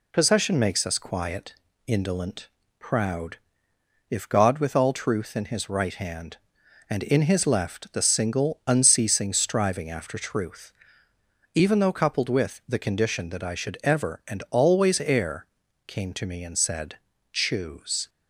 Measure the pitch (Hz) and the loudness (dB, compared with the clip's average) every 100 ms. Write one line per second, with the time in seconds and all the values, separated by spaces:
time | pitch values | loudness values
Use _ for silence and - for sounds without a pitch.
0 | _ - 156 214 - 165 107 87 - - | _ 2 4 4 4 2 2 0 -4 -6
1 | - 90 87 92 - - _ _ - 107 | -4 -4 -4 -6 -10 -20 _ _ -2 0
2 | 95 90 92 - - _ _ _ - 123 | 0 -4 -4 -8 -20 _ _ _ -2 0
3 | 98 85 82 - _ _ _ _ _ _ | 0 -4 -8 -14 _ _ _ _ _ _
4 | _ 107 - 104 110 147 143 139 131 131 | _ -8 2 6 6 6 0 2 2 0
5 | - 107 110 113 104 107 - 98 95 - | -2 -2 -2 -6 -4 -6 -4 -2 -2 -4
6 | 90 82 82 - _ _ _ - _ 104 | -8 -8 -12 -16 _ _ _ -20 _ -6
7 | - 143 151 190 151 107 87 - - - | 2 2 4 2 4 2 0 -8 -10 -2
8 | - - 113 127 143 - - 127 131 - | 0 2 0 2 0 -2 2 4 6 4
9 | 110 - 98 - - 120 101 95 80 82 | 2 0 0 -2 -2 0 0 -2 -6 -10
10 | - - - 107 85 - - _ - _ | -10 -12 -6 -6 -6 -10 -20 _ -20 _
11 | _ _ _ _ _ - 196 214 190 - | _ _ _ _ _ 2 4 4 2 2
12 | 156 - 123 127 110 - - 123 - 98 | 0 2 0 2 0 -4 -6 -4 -2 0
13 | 110 - 85 90 90 87 - 92 139 156 | 0 0 -6 -8 -6 -6 -8 -2 0 2
14 | 82 78 - 98 - 120 151 185 190 185 | -2 -8 -10 -10 -2 4 4 4 2 0
15 | - 131 85 71 - _ _ _ - - | 0 0 0 -6 -14 _ _ _ -12 -8
16 | 95 90 98 87 87 85 - 80 80 - | -8 -6 -8 -8 -8 -4 -2 -4 -8 -14
17 | _ _ _ - - 110 82 78 - - | _ _ _ -4 -2 -2 -6 -12 -8 -6
18 | - _ | -6 _